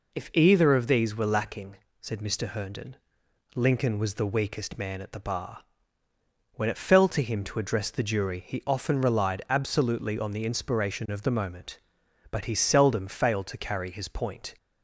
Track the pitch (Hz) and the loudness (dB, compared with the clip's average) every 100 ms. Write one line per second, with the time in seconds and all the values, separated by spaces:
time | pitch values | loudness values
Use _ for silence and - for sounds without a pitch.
0 | _ 135 - 170 170 196 156 131 117 127 | _ -12 -2 6 6 8 6 6 4 2
1 | 113 107 107 107 104 - 98 101 _ _ | 2 0 2 2 0 -10 -12 -18 _ _
2 | - 104 107 - 104 110 98 98 123 127 | -10 -6 -4 -4 -4 -6 -8 -10 -12 -18
3 | _ _ _ _ _ 127 123 127 127 104 | _ _ _ _ _ 0 2 2 0 0
4 | 107 95 104 110 104 - - - 98 95 | -2 -2 -2 0 -2 -6 -10 -8 -6 -6
5 | 95 101 101 92 90 - _ _ _ _ | -10 -10 -6 -6 -6 -16 _ _ _ _
6 | _ _ _ _ _ - 110 - - 190 | _ _ _ _ _ -4 -4 -2 6 6
7 | 190 - 113 107 98 - 95 110 104 - | 6 0 -2 -4 -4 -6 -2 -2 -2 -4
8 | 104 107 98 90 - 127 - 135 - 139 | -2 0 0 -4 -6 -6 -4 -4 0 2
9 | 127 110 98 95 - 135 135 - 120 117 | 2 2 2 -2 -2 -2 0 0 2 0
10 | 110 107 107 104 113 117 - 117 101 - | -2 -4 -4 -2 -2 -4 -2 -2 0 -4
11 | 107 101 135 117 95 87 - - _ _ | -6 -2 0 0 -2 -8 -14 -18 _ _
12 | _ _ - 104 104 107 - 143 143 110 | _ _ -8 -6 -2 0 4 6 6 2
13 | 95 - 123 101 95 - - 101 92 104 | -6 0 0 0 -4 -10 -6 -4 -4 -8
14 | 98 - 113 82 - - _ _ | -10 -6 -6 -8 -16 -18 _ _